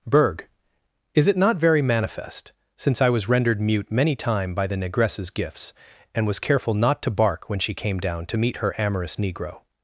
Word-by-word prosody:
Berg. - - +3 0.7
Is 150 - +5
it 200 -2 +4
not 195 +3 +4
very 160 -2 +4
manifest, 115 -4 -2 0.2
since 130 -4 +2
I 130 - +6
was 115 -4 0
rendered 120 -3 +2
mute 105 -1 -1
many 140 +6 +2
time 100 -7 -2
by 95 +1 -1
the 100 0 -4
negress's 95 0 0
gifts, - - -3 0.4
and 115 - +1
was 105 -1 +2
careful 135 -6 +1
not 120 +7 +1
to 130 - 0
bark 105 -5 0
when 100 -2 -3
she 105 +3 +1
came 100 -1 -4
down 85 -3 -4
to 115 - -3
meet 115 +2 0
her - - -2
amorous 95 -6 -1
negro? 95 -4 -5
110 Hz, 195 wpm, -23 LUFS, 100-125 Hz, 0.7 s, I